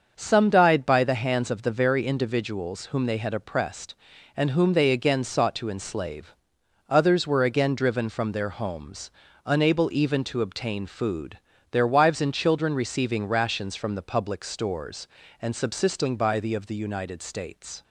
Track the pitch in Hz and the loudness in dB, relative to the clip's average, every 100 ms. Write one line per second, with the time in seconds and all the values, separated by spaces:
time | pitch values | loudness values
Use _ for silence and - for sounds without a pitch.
0 | _ - - 214 214 190 175 156 131 131 | _ -16 2 4 6 6 6 6 4 4
1 | 127 127 131 127 120 110 117 110 127 135 | 4 0 0 0 0 -2 -2 2 2 2
2 | 120 135 120 120 110 101 87 98 - 139 | 0 -2 0 -2 -2 -6 -6 -8 -6 -2
3 | 123 110 110 104 - 131 87 - - - | -2 -2 -2 -4 -2 -2 -2 -8 -18 -20
4 | - - - - 143 143 180 170 139 127 | -20 -20 -12 -2 0 2 4 4 4 4
5 | 147 135 123 - 117 - 113 95 - 110 | 2 0 -2 0 0 0 -6 -6 -6 -6
6 | 87 76 - _ _ _ _ _ _ 147 | -6 -8 -16 _ _ _ _ _ _ 4
7 | 165 180 151 139 127 131 139 127 131 117 | 6 2 2 2 2 2 0 2 0 0
8 | 113 - 110 104 104 98 104 82 73 98 | -4 -4 -4 -2 -4 -4 -6 -6 -12 -14
9 | - _ _ _ - 147 151 160 165 139 | -18 _ _ _ -2 2 4 2 0 0
10 | 147 139 131 123 104 - 120 104 95 - | 0 0 -2 -2 -4 -4 -6 -6 -8 -4
11 | 120 82 67 - _ _ _ 123 120 135 | -4 -4 -8 -16 _ _ _ 0 4 6
12 | 156 151 143 - 165 156 156 139 117 - | 4 4 -2 0 0 2 0 -2 -2 -2
13 | 123 113 101 113 113 - 98 - 110 98 | 0 -2 0 0 0 -4 -6 -6 -4 -4
14 | - 120 98 98 - - 110 85 69 - | -2 -4 -2 -8 -10 -6 -4 -4 -8 -14
15 | - - - _ 117 113 123 - 190 - | -18 -20 -20 _ -8 -4 -6 0 -2 0
16 | 135 117 110 107 110 110 98 104 104 98 | -4 0 0 0 -2 -4 -4 -6 -4 -6
17 | 92 87 - - 85 - - - _ | -6 -10 -10 -10 -10 -12 -16 -16 _